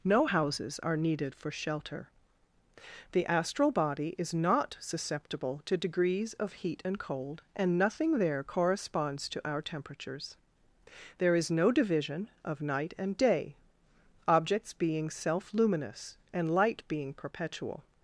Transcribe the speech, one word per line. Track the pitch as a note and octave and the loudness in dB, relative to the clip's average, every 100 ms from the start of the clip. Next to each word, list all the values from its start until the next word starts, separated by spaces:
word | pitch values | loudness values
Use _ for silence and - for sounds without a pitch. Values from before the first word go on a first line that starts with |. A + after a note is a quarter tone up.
No | F#3 G#3+ | 6 4
houses | D4+ F#3 D3 - B2+ - | 6 4 2 -2 -6 -4
are | E3 D#3+ | -2 0
needed | E3 D3+ C#3 - | 0 0 -4 -6
for | D3+ | -8
shelter. | - - D3+ - D3 - _ _ _ _ _ _ - - - - | -6 -4 -6 -6 -12 -12 _ _ _ _ _ _ -20 -20 -20 0
The | F#3 E3+ | 0 2
astral | E3 E3 - D4 | 0 0 2 2
body | A3 D#3 C#3+ D3+ - | 4 0 0 -4 -4
is | E3+ | -2
not | E3 E3+ B3+ - - | 0 4 2 0 -8
susceptible | - E3 - D3 _ D3+ C3 C#3+ - | -8 -6 -4 -6 _ -4 -4 -4 -2
to | F#3 | -2
degrees | F3+ E3+ F3+ F#3 A3 | 0 0 0 0 -4
of | - G#3 | -4 -6
heat | - F3+ - F#3 | -4 -6 -4 -6
and | G3+ | -6
cold, | - C3+ C#3 D#3+ _ | -4 -6 -6 -10 _
and | - F#3 F3 | -2 2 4
nothing | G3+ - D#4+ C#4+ | 2 2 0 2
there | E3+ C#3 | 2 0
corresponds | C#3 - F3 G3 - E3+ D3 C#3+ - | -4 0 2 0 -2 -4 -2 -4 -8
to | - - | -6 -4
our | D3 | -6
temperatures. | - D3+ - D3 - C3+ - - _ _ _ _ - - - - | -6 -10 -12 -14 -12 -10 -12 -16 _ _ _ _ -20 -20 -20 0
There | F3+ E3+ | 4 4
is | D#3 | 4
no | E3 F#3+ | 4 4
division | C4 A3 D#3+ D3 D3 A3 _ - | 4 4 2 0 -6 -8 _ -8
of | D3+ | -4
night | D3 C#3 D#3+ - | -2 -2 -4 -4
and | F#3+ G3 | -4 2
day, | B3+ E3 - - _ _ _ _ _ _ - | 4 4 0 -14 _ _ _ _ _ _ 4
objects | E3 D#3+ G#3 - | 4 4 -2 -2
being | - E3 D#3 D#3 | -2 0 0 -2
self | - E3 E3+ - | -2 -2 -2 -2
luminous | G#3 A3+ E3+ C3 - - - _ | 2 4 2 -2 -10 -16 -18 _
and | F3+ E3 | -2 2
light | F3 A3 - - | 4 4 2 -6
being | D3+ C3+ | -6 -6
perpetual. | C#3 C#3+ - D#3+ - B2+ - _ _ | -8 -12 -8 -8 -6 -8 -8 _ _